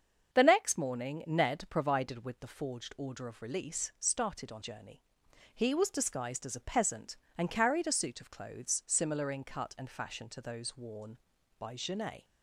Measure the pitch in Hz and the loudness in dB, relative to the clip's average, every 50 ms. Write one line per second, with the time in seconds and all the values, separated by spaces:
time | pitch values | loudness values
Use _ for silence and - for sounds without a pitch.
0 | _ _ _ _ _ _ _ - - 294 - 415 - - - - 147 127 127 120 | _ _ _ _ _ _ _ 8 10 10 10 8 6 0 0 0 0 -2 -2 -2
1 | 123 135 147 160 - 165 156 165 151 123 143 - - - - 165 139 147 139 135 | -2 -4 -4 -6 -2 2 4 6 6 4 4 -2 -8 -2 0 0 4 4 2 2
2 | 135 - 131 117 117 131 120 _ - 120 - - 151 135 123 120 - - - - | 2 -2 -6 -8 -8 -10 -10 _ -14 -16 -8 -6 -6 -6 -6 -8 -10 -12 -8 -8
3 | 139 135 123 - 127 120 110 - 113 113 135 190 - 151 - - - - _ _ | -8 -6 -6 -6 -8 -10 -8 -8 -8 -4 -4 -4 -4 -4 -4 -4 -6 -6 _ _
4 | - - - - 240 202 - - - - 113 110 101 - 107 104 104 101 - _ | 0 0 2 2 0 0 -2 -6 -10 -10 -10 -10 -10 -10 -10 -10 -14 -16 -18 _
5 | _ _ _ _ _ _ - - - - _ - 226 254 277 330 392 415 - 294 | _ _ _ _ _ _ -20 -20 -20 -20 _ 2 2 4 4 4 2 2 2 -2
6 | - - - 135 123 120 123 - - 135 - 123 - - - 254 208 - - 107 | -2 0 -2 -2 -4 -4 -6 -6 -6 -6 -8 -6 -8 2 2 4 4 4 0 -4
7 | 107 - - - _ _ _ - 175 170 - 220 226 240 285 339 339 320 277 - | -10 -14 -16 -16 _ _ _ -2 -2 0 4 4 4 4 4 2 2 2 0 0
8 | - 135 120 - - - - - 101 107 104 110 123 - - - _ - - - | 0 -2 -6 -8 -14 -14 -14 -12 -12 -10 -10 -8 -2 0 0 0 _ 2 2 2
9 | 170 151 151 147 147 139 139 135 131 - - 143 123 - - - 131 123 - - | 4 2 2 0 0 -2 -2 -4 -8 -8 -6 -6 -6 -6 -6 -8 -10 -8 -6 -6
10 | 117 - - - 113 110 - 135 120 120 117 117 120 117 - 127 120 117 107 107 | -6 -6 -6 -10 -10 -10 -12 -10 -8 -6 -8 -6 -8 -10 -10 -10 -10 -10 -8 -10
11 | 107 107 110 _ _ _ _ _ _ _ _ _ 110 110 127 127 - - 185 208 | -10 -10 -14 _ _ _ _ _ _ _ _ _ -10 -8 -6 -4 -4 -2 -2 -2
12 | 220 147 - - - _ _ _ | -2 -4 -4 -8 -16 _ _ _